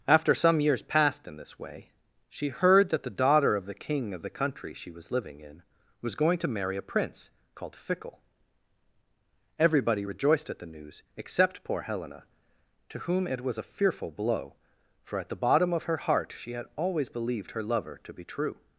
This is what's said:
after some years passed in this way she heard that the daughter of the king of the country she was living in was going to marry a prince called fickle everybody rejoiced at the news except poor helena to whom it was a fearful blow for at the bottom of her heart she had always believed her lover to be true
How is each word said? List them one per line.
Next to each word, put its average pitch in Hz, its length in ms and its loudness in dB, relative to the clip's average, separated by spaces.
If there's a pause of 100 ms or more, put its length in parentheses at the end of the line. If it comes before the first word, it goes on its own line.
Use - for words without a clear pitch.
after 151 260 6
some 165 300 4
years 147 200 2
passed - 460 0
in 78 100 -14
this - 220 -14
way 76 320 -12 (380)
she 147 200 -4
heard 185 400 6
that 151 140 0
the 120 80 -6
daughter 131 460 4
of 95 80 -2
the 98 100 -8
king 127 380 -4
of 85 100 -8
the - 60 -6
country 131 440 -4
she - 180 -12
was 82 200 -12
living 82 300 -2
in 76 220 -16 (380)
was 113 140 -4
going 175 240 2
to 165 80 -2
marry 98 300 -2
a 98 60 -6
prince - 480 -4 (240)
called 85 200 -10
fickle - 460 -8 (1400)
everybody 120 460 4
rejoiced 131 480 0
at - 80 -6
the 87 80 -12
news 78 360 -14 (140)
except - 480 -2
poor 92 180 -4
helena 80 420 -8 (640)
to - 100 -10
whom 180 260 0
it 131 140 -4
was 123 180 -2
a 110 60 -4
fearful - 480 -2
blow 85 440 -2 (460)
for - 160 -6
at 90 120 -4
the 95 80 -6
bottom 151 360 2
of 165 120 -2
her 165 140 -2
heart 101 380 0
she - 140 -12
had 120 140 -6 (100)
always 165 340 -2
believed 117 440 -4
her 110 100 -4
lover 104 400 -2
to - 100 -12
be 87 120 -12
true 143 340 -6 (200)